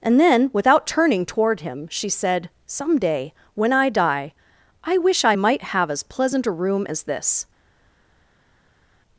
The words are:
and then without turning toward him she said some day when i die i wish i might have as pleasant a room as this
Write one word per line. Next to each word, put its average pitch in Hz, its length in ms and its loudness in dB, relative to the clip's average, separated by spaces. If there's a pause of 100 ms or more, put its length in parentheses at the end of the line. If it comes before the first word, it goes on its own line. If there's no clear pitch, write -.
and 233 180 4
then 277 340 4
without 254 340 4
turning 262 380 2
toward 220 340 0
him 147 300 -10
she - 200 -6
said 180 400 -2 (160)
some 294 320 -2
day 156 360 -2 (220)
when 214 160 0
i 269 180 2
die 151 440 0 (500)
i 359 140 0
wish 359 260 2
i 220 120 4
might 202 300 0
have 175 280 -2
as 147 120 -6
pleasant 262 440 -2
a 214 40 0
room 190 360 -2
as 156 160 -8
this - 420 -6 (1700)